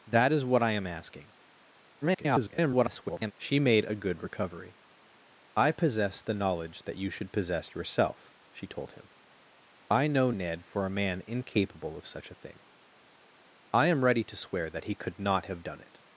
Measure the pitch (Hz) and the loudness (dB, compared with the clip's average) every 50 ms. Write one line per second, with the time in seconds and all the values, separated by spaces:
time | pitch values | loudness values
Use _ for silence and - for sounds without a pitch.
0 | _ - 110 113 123 139 156 151 131 127 127 117 117 113 107 104 95 87 85 80 | _ 4 4 4 6 6 4 2 2 4 4 4 4 4 2 0 -2 -4 -6 -8
1 | - - - - - - - - - - - - - - - - - - - - | -10 -12 -16 -16 -18 -20 -20 -20 -20 -20 -20 -20 -20 -20 -20 -20 -20 -20 -12 -4
2 | 143 165 185 - - 151 131 131 110 - - - 170 143 127 127 117 113 - - | 0 0 0 0 2 2 2 2 0 0 0 0 2 4 4 4 2 2 -2 -6
3 | - - 85 - 113 107 - - - - 139 143 143 131 113 107 98 92 107 104 | -8 -8 -6 -4 -6 -6 -6 -10 -4 0 0 2 6 6 6 6 6 2 -4 -4
4 | 98 95 87 82 - 92 - - 101 87 87 85 90 101 - - - - - - | -2 -4 -4 -4 -6 -10 -4 -4 -4 -4 -4 -12 -14 -16 -20 -20 -20 -20 -20 -20
5 | - - - - - - - - - - - 107 120 151 160 - 170 151 113 110 | -20 -20 -20 -20 -20 -20 -20 -20 -20 -4 0 2 2 2 2 2 0 0 2 2
6 | 101 98 - - - - 107 101 101 95 90 85 82 80 82 - - - - 90 | 0 0 -2 -6 -4 -4 -2 0 0 0 0 -2 -4 -8 -10 -12 -10 -10 -6 -4
7 | 95 95 - - 98 90 - 107 92 85 87 82 - - - 82 85 - - - | -4 -4 -4 -6 -8 -2 -2 -2 0 0 -2 -4 -4 -6 -8 -8 -6 -2 0 2
8 | 104 76 - - - - - - - - - - - - - - 69 64 - - | 0 0 0 -10 -18 -20 -20 -20 -20 -20 -14 -14 -14 -10 -8 -10 -10 -10 -14 -20
9 | - - - - - - - - - - - - - - - - - - 104 123 | -20 -20 -20 -20 -20 -20 -20 -20 -20 -20 -20 -20 -20 -20 -20 -20 -2 0 2 2
10 | 143 151 147 135 131 127 110 95 90 85 82 87 - - - 104 95 95 95 101 | 2 2 4 4 4 4 2 0 -2 -4 -4 -6 -8 -6 -4 -2 -2 0 0 0
11 | 101 95 90 92 - - 117 127 127 - - 104 98 92 - 80 80 78 78 78 | 0 0 -2 -4 -6 -6 -6 -6 -6 0 2 2 2 2 -4 -10 -8 -8 -8 -10
12 | - - - 71 - - - - - - - - - - - - - - - - | -12 -12 -12 -12 -12 -14 -18 -16 -18 -18 -18 -20 -20 -20 -20 -20 -20 -20 -20 -20
13 | - - - - - - - - - - - - - - - 117 135 170 170 139 | -20 -20 -20 -20 -20 -20 -20 -20 -20 -20 -20 -20 -10 0 2 4 4 4 4 4
14 | 127 127 120 117 107 - - - - - - 90 82 80 78 82 - - 101 - | 4 4 4 4 0 -4 -8 -12 -8 -4 -4 -4 -4 -4 -6 -8 -6 -6 -6 -4
15 | - 95 87 - 98 101 98 92 - - 95 85 82 80 73 - - - - - | -4 -8 -6 -2 0 0 0 0 0 -4 -10 -8 -8 -12 -12 -12 -18 -20 -20 -20
16 | - - - | -20 -20 -20